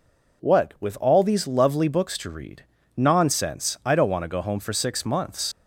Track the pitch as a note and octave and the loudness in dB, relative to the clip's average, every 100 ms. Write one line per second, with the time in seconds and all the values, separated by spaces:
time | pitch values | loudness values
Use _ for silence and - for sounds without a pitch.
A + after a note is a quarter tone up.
0 | _ _ _ _ C#3 F3+ E2 - G2+ F#2+ | _ _ _ _ 2 2 2 -6 -8 -2
1 | B2+ F3 G3 G#3 C#3 B2+ C3+ D3 D#3+ D#3 | 4 4 4 0 0 2 4 4 0 0
2 | F#3 - F#2 D#2+ A1+ - _ _ _ - | -4 -8 -10 -12 -14 -16 _ _ _ 0
3 | C3+ F3 D#3+ - E2+ C#2 - - B2 D#3 | 2 4 2 0 -4 -4 -8 -6 0 2
4 | A#2+ F#2 E2+ F2+ E2+ G#2 - G#2+ B2+ - | 2 0 -2 -4 -4 -4 -4 -4 -4 -4
5 | A2 D#3 - - - - | -4 -4 -4 -8 -8 -8